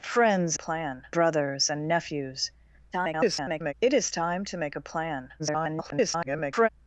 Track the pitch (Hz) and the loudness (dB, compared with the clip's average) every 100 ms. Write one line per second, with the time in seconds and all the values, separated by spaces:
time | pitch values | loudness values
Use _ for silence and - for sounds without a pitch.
0 | - 240 226 190 170 - - 165 156 127 | 0 4 6 6 2 -2 -4 -4 -4 -8
1 | - 170 165 156 139 139 - 147 156 165 | -4 2 4 4 0 0 0 0 2 0
2 | - 147 135 131 - _ _ - - 185 | 0 -6 -6 -6 -8 _ _ -20 -8 -4
3 | 185 156 220 160 139 156 156 - 233 262 | -2 2 0 0 -4 -4 -4 0 4 4
4 | - - 170 180 202 180 151 151 - 165 | 2 -2 0 -2 -4 -4 -4 -6 -6 -4
5 | 165 139 127 - 151 151 160 156 - - | -4 -6 -8 -8 -4 -2 -2 -4 -4 0
6 | 208 165 135 147 143 226 226 _ | 0 0 -4 -4 -4 2 2 _